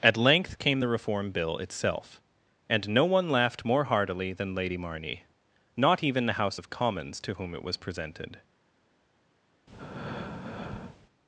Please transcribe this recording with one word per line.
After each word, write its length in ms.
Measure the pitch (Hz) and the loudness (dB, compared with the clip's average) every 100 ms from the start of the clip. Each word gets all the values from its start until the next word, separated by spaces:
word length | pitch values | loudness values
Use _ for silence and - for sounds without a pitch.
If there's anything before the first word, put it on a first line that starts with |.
At 140 | 113 110 | 6 8
length 400 | 123 165 185 - | 6 6 2 -2
came 240 | 147 135 | 0 2
the 80 | 123 | 0
Reform 440 | 117 - 101 101 | 0 0 -2 -2
Bill 260 | 90 80 82 | -2 -2 -2
itself, 640 | 90 - 101 80 - - _ _ _ _ - | -6 -2 -2 -2 -8 -20 _ _ _ _ 0
and 180 | 110 101 | 0 2
no 160 | 110 | 2
one 260 | 175 190 175 | 4 4 4
laughed 360 | 127 120 - | 2 2 0
more 200 | 117 135 | 0 2
heartily 460 | 131 110 98 92 95 | 4 2 2 -2 -4
than 240 | 92 98 | -4 -4
Lady 220 | 92 92 90 | -2 -2 -2
Marney; 460 | 87 80 80 64 - _ _ _ _ | -4 -6 -8 -10 -14 _ _ _ _
not 280 | - 139 185 | 2 4 4
even 200 | 151 127 | 2 2
the 140 | 117 104 | 0 0
House 220 | 101 - | 0 -2
of 100 | - | -10
Commons 500 | - 120 92 69 - | 0 0 0 -6 -8
to 120 | - | -8
whom 200 | 98 90 | -6 -6
it 100 | 87 | -6
was 140 | 90 90 | -6 -6
presented. 640 | - 87 78 - - - _ _ _ _ _ _ _ _ _ _ _ _ - - - - - - - - 233 - - - - - - _ | -6 -6 -8 -8 -12 -12 _ _ _ _ _ _ _ _ _ _ _ _ -20 -16 -12 -10 -10 -8 -10 -10 -12 -10 -10 -10 -12 -18 -20 _